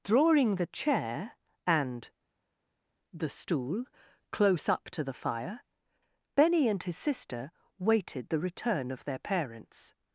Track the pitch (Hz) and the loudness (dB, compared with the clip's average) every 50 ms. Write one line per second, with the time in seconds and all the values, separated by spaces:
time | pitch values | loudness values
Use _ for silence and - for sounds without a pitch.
0 | _ - 208 262 311 330 320 294 262 220 202 175 175 - - - - 302 269 175 | _ 4 4 4 6 6 6 6 4 4 2 0 -2 -4 -4 -4 0 2 2 2
1 | 127 113 120 139 196 240 - _ _ _ _ _ _ 180 165 151 135 127 123 120 | 0 -2 -4 -4 -6 -8 -12 _ _ _ _ _ _ 2 2 2 2 -2 -4 -8
2 | - - _ _ _ _ _ _ _ _ _ _ _ _ _ _ _ _ _ _ | -10 -14 _ _ _ _ _ _ _ _ _ _ _ _ _ _ _ _ _ _
3 | _ _ - 156 160 143 - - - - 180 139 123 127 165 226 254 _ _ - | _ _ -8 -6 -6 -4 -4 -6 -2 -2 0 0 0 -2 -2 -4 -4 _ _ -20
4 | - _ _ _ _ _ - - 208 202 185 165 - - 185 - _ - - - | -20 _ _ _ _ _ 0 2 4 4 4 2 2 0 0 0 _ -8 -6 -4
5 | 139 131 127 - - 139 117 117 120 156 220 247 _ _ _ _ _ _ _ _ | -4 -6 -6 -4 -4 -4 -4 -2 -6 -6 -8 -10 _ _ _ _ _ _ _ _
6 | _ _ _ _ _ _ _ - 302 339 339 330 277 226 208 185 - 180 170 - | _ _ _ _ _ _ _ 4 4 6 6 4 4 2 2 0 -2 -6 -6 -2
7 | - 302 - - - - 127 120 127 160 _ _ _ _ _ _ 180 208 220 220 | -2 -2 -2 -2 -6 -8 -8 -8 -8 -10 _ _ _ _ _ _ 2 2 2 2
8 | - - - 127 117 _ 165 151 160 185 _ - - 240 202 151 123 127 131 - | 0 -4 -8 -8 -4 _ -2 -2 -2 -4 _ -4 -2 -2 0 0 -2 -4 -6 -6
9 | - - 135 131 - - 196 180 147 120 113 113 - _ - - - - _ _ | -6 -6 -6 -6 -4 -2 -2 -2 -2 -4 -8 -14 -16 _ -16 -16 -16 -16 _ _
10 | _ _ | _ _